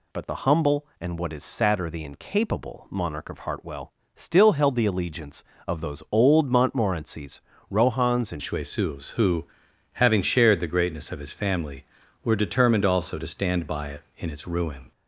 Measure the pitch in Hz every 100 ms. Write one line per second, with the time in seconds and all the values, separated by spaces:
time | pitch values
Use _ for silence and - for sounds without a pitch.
0 | _ 90 82 76 - 160 143 147 _ _
1 | 87 85 85 73 - - 107 101 85 82
2 | 76 73 - 202 220 78 64 - - 98
3 | 87 76 - 76 - 76 80 73 67 _
4 | _ - - 175 214 147 143 120 107 92
5 | 87 78 73 - - _ - 85 80 73
6 | - 110 131 156 143 123 127 135 104 87
7 | 76 - 69 - _ _ _ 98 123 117
8 | 123 123 113 80 - 82 73 - 90 71
9 | - - 101 85 - _ _ _ _ -
10 | 123 110 92 - 117 92 82 87 87 80
11 | - 76 71 - 101 90 76 69 _ _
12 | _ _ 120 107 101 - 123 110 98 92
13 | 85 80 78 - 92 90 78 76 73 71
14 | _ - 82 73 - 85 82 69 - _